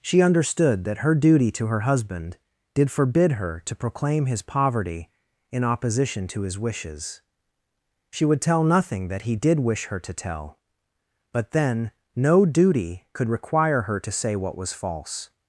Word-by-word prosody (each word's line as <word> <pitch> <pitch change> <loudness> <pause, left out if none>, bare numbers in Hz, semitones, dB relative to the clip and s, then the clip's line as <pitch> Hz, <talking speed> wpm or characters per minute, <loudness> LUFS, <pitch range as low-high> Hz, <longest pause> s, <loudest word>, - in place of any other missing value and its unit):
She 180 - +4
understood 165 - +3
that 105 0 -4
her 155 +6 +3
duty 150 -6 +6
to 110 +2 -4
her 110 -1 -1
husband 105 -10 -2 0.4
did 140 0 +3
forbid 145 +6 +3
her 90 -8 -6
to - - -5
proclaim 145 +5 -2
his 120 -6 -2
poverty 105 - -2 0.4
in 125 - -2
opposition 120 -3 -1
to 105 - -6
his 95 -1 -5
wishes. 90 -9 -7 0.9
She 155 - -1
would 150 -3 +3
tell 165 0 +3
nothing 160 - +2
that 95 +2 -7
he 115 0 -2
did 155 +8 +2
wish 115 -4 -1
her 100 -2 -7
to 95 +1 -11
tell, 75 -3 -9 0.7
but 120 -3 -4
then 120 -8 0 0.2
no 165 +10 +6
duty 135 - +2
could 125 -3 -2
require 150 +3 +1
her 105 -1 -4
to 110 - -9
say 105 0 -1
what 95 -2 -5
was 95 -1 -5
false. - - -8
120 Hz, 165 wpm, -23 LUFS, 100-150 Hz, 0.9 s, duty